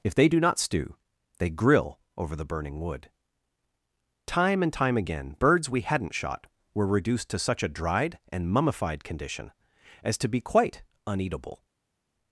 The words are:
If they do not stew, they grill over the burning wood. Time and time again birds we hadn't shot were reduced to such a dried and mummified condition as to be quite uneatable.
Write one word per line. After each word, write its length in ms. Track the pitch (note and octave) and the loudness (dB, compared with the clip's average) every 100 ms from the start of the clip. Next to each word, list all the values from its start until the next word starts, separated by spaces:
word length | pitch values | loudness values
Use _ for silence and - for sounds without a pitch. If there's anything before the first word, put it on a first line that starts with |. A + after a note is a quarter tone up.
If 120 | G#2 | 0
they 120 | - D#3 | 4 6
do 120 | E3 | 6
not 200 | E3+ - | 4 2
stew, 360 | - E2+ C2 - _ _ _ _ | -2 -2 -4 -10 _ _ _ _
they 120 | F2 | -4
grill 500 | D#2+ A2+ C#3 C2+ - _ - | 2 4 4 2 -12 _ -8
over 180 | E2 | -6
the 100 | D2+ | -6
burning 340 | D2+ D#2+ D2 D2 | -6 -6 -6 -6
wood. 300 | E2+ C#2 - _ _ _ _ _ _ _ _ _ _ _ | -6 -8 -12 _ _ _ _ _ _ _ _ _ _ _
Time 380 | - F3 F#3 G3 | -4 0 2 2
and 80 | E3+ | 0
time 260 | - C3 A#2+ | 2 2 2
again 380 | E2+ D#2 C2+ D2+ | 0 -4 -6 0
birds 300 | C3+ F3 C#3+ | 4 4 2
we 120 | B2 | -2
hadn't 320 | - D3+ F#2 | 0 -2 -2
shot 340 | - C#2+ - - _ _ | -6 -6 -8 -12 _ _
were 140 | G#2 G2 | -2 2
reduced 420 | G2+ G2+ A#2+ - | 2 2 -2 -2
to 100 | G2 | -4
such 240 | - A#2+ | -2 -2
a 40 | F#2+ | -4
dried 520 | D2+ E2 F#2+ D#3+ F3 _ | -2 0 0 0 -6 _
and 180 | F#2 F2 | -6 0
mummified 540 | A2 D#3 - F2 D2+ | 2 2 0 -4 -4
condition 480 | - D#2+ C#2+ - - _ _ _ - - | -8 -8 -8 -10 -12 _ _ _ -20 -8
as 140 | - A2 | -6 -2
to 100 | A#2 | -2
be 120 | B2 | -2
quite 440 | - A3 A#3+ - - _ - | 2 2 2 -6 -20 _ -6
uneatable. 540 | G2 F#2 D#2+ - - _ _ _ _ _ _ _ | -4 -2 -6 -10 -16 _ _ _ _ _ _ _